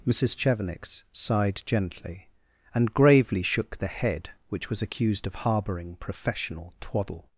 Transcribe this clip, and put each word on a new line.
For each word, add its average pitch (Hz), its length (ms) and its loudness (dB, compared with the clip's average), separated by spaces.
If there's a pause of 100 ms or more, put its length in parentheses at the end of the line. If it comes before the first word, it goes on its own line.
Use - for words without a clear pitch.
Missus 120 300 2
Chevenix - 760 -2
sighed 104 520 0
gently, 95 680 -4 (440)
and 117 200 2
gravely 135 500 6
shook - 340 -2
the 98 100 -4
head 87 440 -4 (180)
which - 180 -6
was 104 140 -2
accused 107 460 -2
of 92 80 -8
harbouring 92 640 -2
professional - 800 -6
twaddle. 98 460 -6 (120)